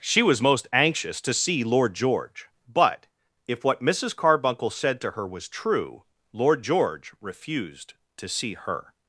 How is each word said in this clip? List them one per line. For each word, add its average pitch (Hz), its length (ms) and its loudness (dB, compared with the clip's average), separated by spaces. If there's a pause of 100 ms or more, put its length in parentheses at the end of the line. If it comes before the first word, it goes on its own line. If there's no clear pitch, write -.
She - 200 2
was 139 180 4
most 135 320 2
anxious 139 480 0
to 127 120 -2
see 147 300 0
Lord 117 300 2
George; 104 540 -2 (200)
but, 120 380 2 (420)
if 120 180 -4
what 131 160 2
Missus 185 320 0
Carbuncle 131 560 0
said 135 320 -2
to 104 100 -4
her 101 160 -6
was 90 220 -12
true, 98 540 -4 (280)
Lord 131 320 2
George 104 580 -2
refused 98 720 -10 (240)
to 98 100 -12
see 101 280 -6
her. - 380 -8 (160)